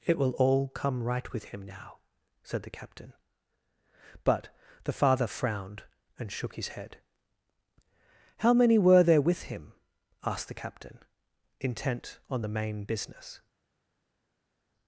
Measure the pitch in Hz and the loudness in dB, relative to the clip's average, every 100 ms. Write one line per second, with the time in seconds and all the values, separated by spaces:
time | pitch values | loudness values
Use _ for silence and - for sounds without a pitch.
0 | - 170 131 - 131 135 135 - 139 127 | 0 0 0 2 4 4 0 -4 -4 -2
1 | 117 123 - 113 - 101 98 95 - - | -2 -4 -6 -10 -8 -14 -12 -14 -16 -20
2 | _ _ _ _ - 110 - - - - | _ _ _ _ -8 -8 -8 -14 -16 -16
3 | - _ _ _ _ _ _ _ _ _ | -18 _ _ _ _ _ _ _ _ _
4 | - - - 107 - _ _ - - - | -20 -2 0 0 -2 _ _ -10 -8 0
5 | 139 127 117 - 120 104 95 104 - _ | 2 2 0 -2 -2 -2 -8 -14 -18 _
6 | _ - 110 - 113 - - - 98 - | _ -12 -10 -6 -8 -8 -10 -10 -14 -18
7 | _ _ _ _ _ _ _ _ _ _ | _ _ _ _ _ _ _ _ _ _
8 | _ _ _ _ 233 240 240 226 180 180 | _ _ _ _ 4 6 6 6 8 8
9 | 170 156 143 175 - 101 73 _ _ _ | 8 6 4 -2 -6 -10 -12 _ _ _
10 | _ _ - - - - - - - - | _ _ -6 -6 -8 -10 -10 -12 -18 -18
11 | _ _ _ _ _ _ 127 120 139 123 | _ _ _ _ _ _ -6 -4 -4 -4
12 | - - _ 127 104 107 110 107 101 110 | -10 -20 _ -6 -4 -4 -4 -6 -6 -6
13 | - - - - _ _ _ _ _ _ | -6 -14 -18 -20 _ _ _ _ _ _
14 | _ _ _ _ _ _ _ _ | _ _ _ _ _ _ _ _